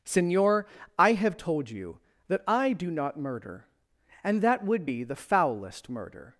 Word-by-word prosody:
"Señor, 195 +3 +3 0.3
I 220 - +8
have 215 -1 0
told 150 -8 -4
you 95 -6 -12 0.3
that 190 +2 -1
I 255 +4 +3
do 180 -5 -5
not 145 -2 -4
murder, 115 -10 -9 0.6
and 205 +1 0
that 240 -1 +3
would 210 -5 -1
be 125 -4 -5
the 135 +3 -8
foulest 115 - -1
murder. - - -13
175 Hz, 160 wpm, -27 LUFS, 130-210 Hz, 0.6 s, I